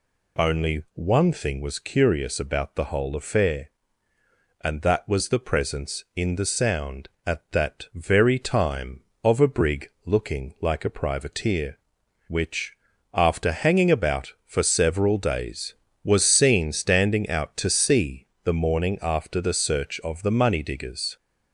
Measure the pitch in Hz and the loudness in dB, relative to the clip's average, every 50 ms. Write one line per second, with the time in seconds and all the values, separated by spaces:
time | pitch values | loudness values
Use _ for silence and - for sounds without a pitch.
0 | _ _ _ _ _ _ _ - 82 82 80 80 80 80 78 76 76 _ _ - | _ _ _ _ _ _ _ 0 0 2 2 0 0 0 -2 -4 -6 _ _ -8
1 | 82 87 110 143 175 180 - - - 73 69 69 71 71 - - _ - - 135 | -2 2 2 4 4 2 0 0 -4 -6 -4 -4 -6 -6 -8 -8 _ -4 2 4
2 | 135 123 85 71 67 62 - - 76 71 73 71 71 - _ - 73 - 78 71 | 4 4 4 2 -2 -4 -6 -8 -6 -2 -2 -2 -2 -4 _ -6 -6 -4 -4 -4
3 | 67 69 73 73 - - - 107 101 87 76 69 65 - _ _ _ _ _ _ | -4 -4 -6 -8 -8 -2 0 2 2 2 0 -4 -8 -14 _ _ _ _ _ _
4 | _ _ _ _ _ _ _ _ _ _ _ _ - 78 78 76 78 90 90 - | _ _ _ _ _ _ _ _ _ _ _ _ -6 -6 -4 0 2 2 2 2
5 | _ - 101 95 - - - 123 _ - - 76 69 - - 71 71 - - - | _ -2 -2 -2 0 0 -2 -2 _ 0 0 0 0 -2 -6 -8 -8 -8 -12 -14
6 | - _ _ 90 90 90 90 90 98 - - - 127 117 95 78 71 69 67 69 | -14 _ _ -4 -2 -2 -2 -2 -4 -4 -2 0 0 0 0 -2 -4 -8 -10 -12
7 | 67 - _ _ _ 87 85 - _ _ - 85 76 71 _ _ - _ - 85 | -16 -18 _ _ _ -4 -4 -4 _ _ 0 0 0 0 _ _ -20 _ -14 -14
8 | 85 - 95 101 110 123 127 127 - - - 113 90 73 69 67 64 64 64 - | -2 2 4 6 6 6 4 0 -2 -2 0 0 0 0 -2 -6 -8 -10 -12 -16
9 | _ _ _ _ - 110 117 120 147 139 - - 82 76 73 69 - - _ _ | _ _ _ _ 2 2 4 4 2 2 4 0 2 2 0 -2 -6 -14 _ _
10 | _ 87 98 107 - - 80 69 65 67 - _ - 82 78 - - 76 _ - | _ 0 0 0 0 -2 -6 -6 -6 -10 -10 _ -2 -2 -2 -2 -4 -8 _ -4
11 | - 73 69 69 73 76 _ - - 117 98 82 73 69 73 _ _ _ _ _ | -4 -4 -4 -4 -6 -8 _ -4 -2 -2 -2 -2 -2 -6 -10 _ _ _ _ _
12 | _ _ _ _ _ _ 82 82 82 - - - - - - _ _ _ _ _ | _ _ _ _ _ _ -2 -2 -2 -2 -4 -8 -8 -8 -14 _ _ _ _ _
13 | _ _ - - 113 110 110 - - 87 80 - - 156 175 190 180 175 165 110 | _ _ 0 2 4 4 2 2 -2 -2 -2 2 2 2 4 4 4 4 4 2
14 | 92 76 69 67 64 - - _ _ _ - 92 80 - - - 87 80 82 95 | 2 -2 -2 -2 -6 -10 -20 _ _ _ -2 0 0 2 2 2 2 2 2 2
15 | 101 101 104 104 - 80 65 64 62 57 55 - - - - _ _ _ _ _ | 2 2 0 0 -2 -2 -2 -2 -6 -8 -10 -10 -12 -12 -14 _ _ _ _ _
16 | _ 104 104 98 - - - - 139 135 120 92 80 78 78 - - - 92 92 | _ 2 2 4 4 4 4 4 6 4 4 4 2 0 -4 -4 2 2 4 4
17 | 98 104 107 107 104 - 82 78 73 - _ - - 95 - - - - 147 123 | 4 4 2 0 -2 -2 -2 -4 -4 -4 _ -4 -2 -2 0 0 2 2 2 2
18 | 82 69 65 - _ _ _ _ _ 90 85 82 82 80 80 82 87 92 101 - | 2 -2 -6 -14 _ _ _ _ _ -2 0 2 2 2 2 2 0 -2 -2 -2
19 | - 82 80 78 - - - - 95 92 82 - - - 80 71 69 _ - - | -2 -2 -2 -2 -4 -2 -6 -2 -2 0 -2 -2 -2 0 -2 -2 -2 _ -10 -8
20 | - 82 80 85 98 101 110 120 123 120 95 78 73 - 69 67 - 64 - - | -8 -8 -8 -4 -2 0 2 2 2 2 0 -2 -4 -6 -8 -8 -8 -12 -10 -8
21 | - - - _ _ _ _ _ _ _ | -10 -10 -10 _ _ _ _ _ _ _